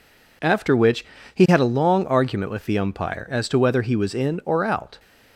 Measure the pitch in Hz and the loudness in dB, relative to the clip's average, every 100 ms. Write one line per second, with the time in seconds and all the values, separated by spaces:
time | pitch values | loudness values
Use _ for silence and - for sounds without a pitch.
0 | _ _ _ _ 156 214 - 127 113 120 | _ _ _ _ -2 -2 2 4 4 2
1 | - - - - 175 170 123 127 165 185 | -10 -20 -16 2 4 6 4 2 2 0
2 | 180 131 131 104 98 104 - 104 98 - | 0 0 0 -4 -6 -8 -2 -2 -2 -4
3 | 85 - - 123 113 131 123 127 113 113 | -8 -8 -8 -6 -2 0 2 0 -2 -2
4 | 101 117 135 170 - 160 208 - - - | -2 -2 -4 -4 -4 -4 -2 -6 -8 -20
5 | _ _ _ | _ _ _